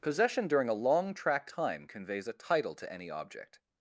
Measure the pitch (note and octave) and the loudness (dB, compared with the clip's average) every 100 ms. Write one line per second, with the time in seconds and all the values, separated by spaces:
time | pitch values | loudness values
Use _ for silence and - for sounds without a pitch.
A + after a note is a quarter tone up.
0 | D#3 D3 A#3+ - F#3+ C#3+ A#2+ G#2+ B2 D#3+ | 0 4 4 2 4 4 4 2 4 4
1 | F#3+ F#3 D#3+ C#3+ - - D3 D#2 D2 G#2+ | 2 -2 0 0 -2 -4 -2 -2 -8 -12
2 | F#2+ G2+ G#2 - - D#3 F#2+ D#2 - F2+ | -4 -4 -4 -10 0 2 2 -8 -10 -10
3 | F2+ D2+ - - - - _ _ | -8 -8 -8 -12 -16 -20 _ _